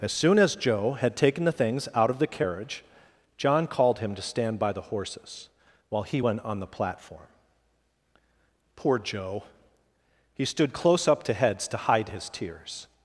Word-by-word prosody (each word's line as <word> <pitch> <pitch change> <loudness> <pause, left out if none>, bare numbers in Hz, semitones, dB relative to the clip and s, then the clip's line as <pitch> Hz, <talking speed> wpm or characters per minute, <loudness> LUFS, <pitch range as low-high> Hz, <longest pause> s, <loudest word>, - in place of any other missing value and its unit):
As 105 - -2
soon 180 +7 +5
as 190 -8 +6
Joe 115 -1 0
had 125 -5 -1
taken 145 +3 +3
the 170 - +4
things 135 -3 -1
out 115 0 +4
of 125 +3 -3
the 155 - +3
carriage, 90 -2 -5 0.5
John 155 +4 +2
called 125 -7 +3
him 105 -3 -5
to 95 - -11
stand 110 -1 -3
by 105 -1 0
the 95 -1 -8
horses, - - -9 0.4
while 105 -1 -2
he 135 +4 -2
went 115 -2 0
on 105 -3 -6
the 95 - -9
platform. - - -7 1.5
Poor 125 -3 +1
Joe! 100 -1 -7 0.9
He 135 - -3
stood 145 0 +1
close 175 -1 +3
up 150 - +4
to - - 0
heads - - +1
to - - -5
hide 110 -1 +2
his 105 - -9
tears. - - -10
120 Hz, 175 wpm, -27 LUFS, 105-145 Hz, 1.5 s, as